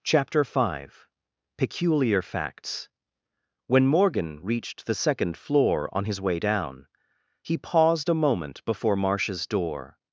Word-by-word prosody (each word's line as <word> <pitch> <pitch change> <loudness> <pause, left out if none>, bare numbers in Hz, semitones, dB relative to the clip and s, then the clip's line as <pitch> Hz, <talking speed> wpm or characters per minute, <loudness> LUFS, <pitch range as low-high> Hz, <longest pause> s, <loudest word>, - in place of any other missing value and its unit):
CHAPTER 150 0 +3
five 95 - -3 0.5
PECULIAR 135 - +1
FACTS - - -6 0.8
When 130 +1 +6
Morgan 135 - +2
reached 115 +5 -5
the - - 0
second 85 -1 0
floor 145 -1 +2
on 100 +1 -2
his 100 -1 -4
way 95 -3 0
down, 85 -9 -2 0.6
he 165 0 -2
paused 165 -1 +3
a 165 -1 +2
moment 90 - -1
before 110 -1 0
Marsh's 95 -2 -1
door. 85 -8 -4
105 Hz, 125 wpm, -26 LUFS, 90-145 Hz, 0.8 s, When